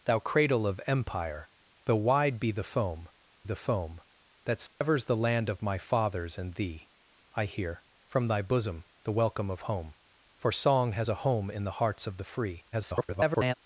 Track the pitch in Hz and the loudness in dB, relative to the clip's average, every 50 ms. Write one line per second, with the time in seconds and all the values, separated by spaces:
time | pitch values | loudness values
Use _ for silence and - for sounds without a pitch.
0 | _ - 117 110 - - - 156 151 139 135 113 107 101 95 98 - - 135 135 | _ 2 0 2 0 2 4 4 4 4 4 2 2 0 0 -2 -2 0 0 0
1 | 117 - - 92 85 80 76 76 80 - _ _ _ _ _ _ _ - 117 107 | 0 -2 -4 -4 -4 -4 -6 -8 -12 -16 _ _ _ _ _ _ _ 2 2 4
2 | 104 120 131 143 147 147 127 110 123 113 101 107 101 - - 131 107 92 82 80 | 4 4 4 4 4 2 2 2 0 0 0 -2 -6 -2 0 0 0 0 -2 -6
3 | 82 - _ _ _ _ _ _ - 98 104 - - - 117 98 87 80 85 85 | -10 -16 _ _ _ _ _ _ -6 -6 -6 -4 0 0 0 0 -2 -6 -10 -14
4 | - _ _ _ _ _ _ _ _ - 117 - - - _ _ 143 151 156 135 | -18 _ _ _ _ _ _ _ _ -4 -2 -2 -2 -6 _ _ 0 2 2 0
5 | - - 120 110 113 117 117 117 113 104 101 - 110 104 98 95 - - 127 117 | 2 0 0 2 4 2 2 2 0 0 -2 -2 -2 -2 -2 -2 0 0 2 2
6 | 110 104 95 90 85 87 - - 92 92 87 - 104 87 80 78 - _ _ _ | 2 0 -2 -2 -4 -4 -6 -6 -6 -6 -4 -4 -4 -4 -4 -10 -14 _ _ _
7 | _ _ _ _ _ _ - 113 107 101 - - 95 82 82 - - _ _ _ | _ _ _ _ _ _ -4 -4 -4 -2 -2 -4 -4 -4 -4 -8 -12 _ _ _
8 | _ _ - 131 120 113 107 104 101 92 127 127 107 107 85 82 - _ _ _ | _ _ -2 0 2 2 0 0 2 2 2 2 2 0 -4 -6 -12 _ _ _
9 | _ 113 104 110 113 110 - - 104 98 92 - - - 107 92 82 78 69 _ | _ -2 2 2 2 2 0 -2 -4 -4 -4 -6 -4 -4 -4 -4 -6 -8 -14 _
10 | _ _ _ _ _ _ _ _ - 120 104 - - 147 139 131 123 120 104 117 | _ _ _ _ _ _ _ _ 0 0 2 4 4 4 4 4 2 0 0 0
11 | 113 113 104 - - 139 123 110 98 98 - 104 101 98 - - 127 110 101 - | 0 0 -2 0 0 0 0 2 -2 -4 -4 -4 -4 -4 -2 0 0 0 0 -2
12 | - 110 92 90 98 - - - 117 98 87 80 _ _ - 113 101 - - 123 | -6 -6 -6 -8 -12 -8 -4 -4 -4 -4 -4 -8 _ _ -4 -4 -2 0 -2 -2
13 | - - 101 - 156 151 156 120 127 127 127 _ _ | -2 -2 0 0 0 2 2 2 2 0 0 _ _